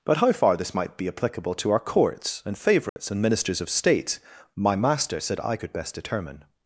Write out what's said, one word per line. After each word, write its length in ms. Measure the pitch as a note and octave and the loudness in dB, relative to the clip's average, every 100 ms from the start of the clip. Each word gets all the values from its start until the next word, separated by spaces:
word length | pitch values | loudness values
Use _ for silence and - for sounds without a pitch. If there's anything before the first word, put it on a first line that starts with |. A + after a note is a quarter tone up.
But 140 | - D3+ | 2 4
how 140 | B3 | 4
far 260 | - A2 F2 | 4 4 4
this 160 | F#2 | -2
might 240 | F#2 F2 - | -4 -4 -4
be 100 | F2+ | -6
applicable 460 | - A#2 - F2 | -2 -4 -2 -6
to 140 | F2+ G#2 | -2 2
our 100 | G#2+ | 0
courts, 640 | - G3+ G#2+ - - - | 2 2 2 0 -10 -8
and 140 | - G2+ | -8 -2
favourites, 540 | - F#3+ - - - | 2 2 0 -12 -6
and 100 | G2+ | 0
ministers 400 | A2 A2 - F2+ | 2 2 0 -4
of 80 | F2 | -2
state, 500 | - F3+ B2+ - - - - - | 0 2 2 0 -8 -10 -20 -14
my 200 | - G2+ | 0 2
master 460 | G2 B2+ D3 - E2 | 4 2 2 -2 -4
said 220 | - F#2 | -4 -4
I 160 | - | -2
could 180 | A2+ F2+ | -4 -6
best 220 | E2+ D#2 | -8 -8
determine." 500 | - - A2 D#2+ C#2 - _ | -10 -6 -6 -6 -14 -20 _